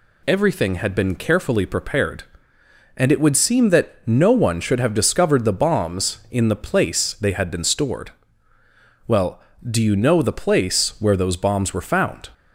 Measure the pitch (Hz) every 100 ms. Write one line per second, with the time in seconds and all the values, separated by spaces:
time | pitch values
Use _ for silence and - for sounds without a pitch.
0 | _ _ - 190 202 - 101 87 104 95
1 | 95 85 - 175 - 110 92 90 - 143
2 | 85 82 - - _ _ _ _ _ -
3 | 127 135 151 139 - 247 226 170 - -
4 | - 117 185 247 113 85 - 123 123 107
5 | - - 175 139 110 95 156 139 82 90
6 | - - - 123 113 104 - 196 104 -
7 | - - 104 95 90 85 82 - 143 78
8 | - _ _ _ _ _ _ _ _ _
9 | - 110 90 - _ _ 123 110 110 98
10 | 123 170 113 - - 202 92 - - -
11 | 107 95 92 87 101 101 98 90 - 180
12 | 156 - - _ _